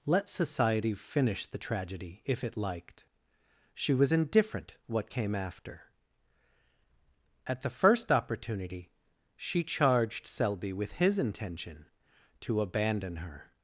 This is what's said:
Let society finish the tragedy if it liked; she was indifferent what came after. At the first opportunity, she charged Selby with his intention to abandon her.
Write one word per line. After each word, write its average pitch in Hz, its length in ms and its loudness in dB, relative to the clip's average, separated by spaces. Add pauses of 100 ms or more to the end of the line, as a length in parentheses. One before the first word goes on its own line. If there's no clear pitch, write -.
Let 175 240 2
society 113 640 2
finish 117 520 0
the - 120 -12
tragedy 92 680 -6
if 131 200 -2
it 117 120 -6
liked; 95 500 -6 (680)
she - 200 0
was 135 200 6
indifferent 165 640 2 (100)
what 113 240 -2
came 104 280 -2
after. 90 480 -8 (1600)
At 127 140 -4
the 131 80 -2
first 220 420 4
opportunity, 98 800 -2 (460)
she - 260 -2
charged 127 640 2
Selby 101 460 -2
with 98 200 -4
his 196 240 2
intention 92 680 -4 (560)
to 107 200 0
abandon 104 560 0
her. 82 340 -10 (120)